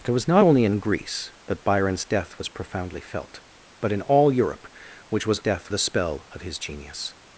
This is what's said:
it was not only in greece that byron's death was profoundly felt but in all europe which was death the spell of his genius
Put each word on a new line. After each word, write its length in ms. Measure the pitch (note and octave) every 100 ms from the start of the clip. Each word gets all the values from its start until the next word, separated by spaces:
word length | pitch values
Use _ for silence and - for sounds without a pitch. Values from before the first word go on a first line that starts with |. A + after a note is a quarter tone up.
| -
it 120 | A#2+
was 80 | A2+
not 160 | F#3
only 240 | F#3 C#3
in 140 | A2 G#2
greece 540 | G#2+ F#2 - - - - -
that 180 | G2+
byron's 400 | - G2+ G2 F#2
death 340 | - G#2 F2+ -
was 100 | -
profoundly 520 | - - G2 F2+ F2+
felt 400 | - F2+ C2+ - - - - -
but 140 | G#2+
in 80 | G#2
all 320 | - C#3+ D3
europe 340 | B2+ F#2 - - - - - -
which 180 | G#2+ G#2+
was 140 | G#2
death 340 | A2 F#2+ -
the 100 | G2+
spell 480 | - G#2 F2 D2 -
of 80 | -
his 160 | F2+ D2
genius 580 | - D2 D2 - - - -